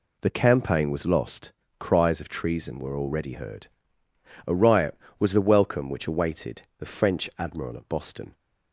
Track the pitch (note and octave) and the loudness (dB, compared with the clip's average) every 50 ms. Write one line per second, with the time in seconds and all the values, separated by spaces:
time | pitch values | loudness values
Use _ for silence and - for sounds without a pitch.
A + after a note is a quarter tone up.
0 | _ _ _ _ - F#2 _ - - A#2+ B2 C3 - - F#2 D#2 D2+ D2 C#2+ C#2+ | _ _ _ _ -2 -2 _ 4 4 4 4 4 2 0 0 2 2 0 -2 -4
1 | - F2 F2+ D#2 A#1 - - - - - _ _ _ _ _ _ - - G2 F2 | 0 0 2 0 0 -2 -8 -12 -14 -16 _ _ _ _ _ _ -2 2 4 4
2 | E2+ E2+ E2 - D2 - - - - E2+ E2+ E2 - - A#1+ C2+ C2 C2+ C#2 C#2+ | 4 2 0 -2 -6 -10 -10 -4 -4 -2 -2 -2 -6 -8 -10 -10 -8 -6 -6 -4
3 | C#2+ C#2 D2 D#2 C#2 C#2 B1 B1 B1+ G#1 G#1 G1+ - _ _ _ _ _ _ _ | -4 -4 -4 -6 -6 -8 -10 -10 -10 -12 -12 -14 -18 _ _ _ _ _ _ _
4 | _ _ _ _ _ _ - - - - F2+ F2+ G#2+ A#2 A2 G2 D#2+ C#2+ - _ | _ _ _ _ _ _ -20 -12 -4 -2 2 4 6 6 6 6 2 0 -6 _
5 | - - _ _ G#2 G2 F#2 G#2 F#2+ G2+ G#2+ G#2 G2 - - D2+ C#2 C#2 C#2 C#2 | -20 -20 _ _ 0 2 4 4 6 6 6 6 6 4 -2 -8 -6 -6 -8 -6
6 | - - D#2+ D#2+ F2 E2 D2+ - - A1+ A1+ - - _ _ _ D2+ - - - | -6 -4 -2 0 0 -2 -2 -6 -10 -12 -12 -12 -20 _ _ _ -14 -12 -2 2
7 | A2 G2+ F#2 D#2 - - _ - E2+ D#2 D#2 D#2+ C#2 B1 A#1 A#1+ - _ E2 D2+ | 2 2 2 0 -4 -6 _ -8 -8 -8 -6 -8 -8 -8 -10 -12 -8 _ -4 -4
8 | - - - - - - - _ _ _ _ _ _ _ | -4 -6 -10 -12 -14 -14 -18 _ _ _ _ _ _ _